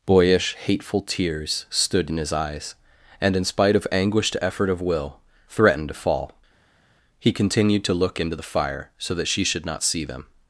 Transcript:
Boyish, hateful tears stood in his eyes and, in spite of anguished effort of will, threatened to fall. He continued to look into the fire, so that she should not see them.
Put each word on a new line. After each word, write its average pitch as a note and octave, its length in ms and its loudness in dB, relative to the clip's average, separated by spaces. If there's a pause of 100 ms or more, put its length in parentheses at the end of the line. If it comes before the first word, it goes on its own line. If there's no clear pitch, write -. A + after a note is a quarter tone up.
Boyish, F#2 500 6
hateful - 460 -2
tears D#2 680 -4
stood - 400 0
in D#2+ 80 -2
his D#2 160 -4
eyes D2+ 420 -6 (440)
and, F#2+ 160 2
in F#2 100 0
spite G2+ 300 2
of G2 160 2
anguished G2+ 500 0
effort F#2+ 280 -2
of F2+ 120 -2
will, D#2 380 -2 (280)
threatened D#2 420 2
to - 40 -10
fall. C#2 380 -2 (880)
He A2+ 120 4
continued G#2 520 2
to G2 100 0
look F2+ 260 0
into E2 160 -2
the D#2+ 100 -10
fire, C#2 540 -4
so - 160 -6
that E2 140 -2
she - 140 -2
should F2+ 240 -2
not D#2+ 160 -6
see D#2+ 220 -2
them. C2+ 220 -12 (240)